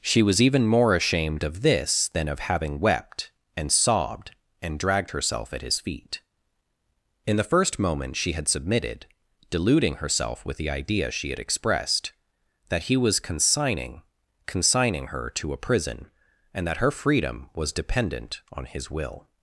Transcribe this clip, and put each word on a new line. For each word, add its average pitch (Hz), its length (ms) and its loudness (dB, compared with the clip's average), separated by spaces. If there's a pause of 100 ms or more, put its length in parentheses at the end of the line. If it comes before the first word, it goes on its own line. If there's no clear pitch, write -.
She - 220 4
was 101 180 6
even 131 240 6
more 113 300 6
ashamed 78 480 0
of 80 180 -4
this 120 480 2
than 80 180 -2
of 71 120 -4
having 76 400 -2
wept, 80 520 -2 (240)
and - 160 -2
sobbed, - 600 2 (280)
and 78 200 -6
dragged 95 320 0
herself 60 440 -4
at 64 80 -6
his - 200 -4
feet. - 400 -8 (1040)
In 107 100 2
the 104 60 2
first 185 360 2
moment 73 360 0
she - 180 -2
had 76 140 -4
submitted, 71 600 -2 (440)
deluding 95 440 4
herself 62 500 -4
with 67 120 -6
the 76 140 -4
idea 71 400 -2
she 71 200 -6
had 64 80 -6
expressed, - 760 -2 (560)
that 85 160 -2
he 131 120 2
was 117 220 2
consigning 78 840 -2 (440)
consigning 92 640 2
her 60 200 -6
to - 240 -6
a 65 60 -6
prison 69 500 -2 (460)
and 90 120 -2
that 80 120 -2
her 131 120 2
freedom 69 640 0
was 78 160 -2
dependent 76 720 -2 (100)
on 65 140 -8
his 67 240 -10
will. 73 400 -8 (140)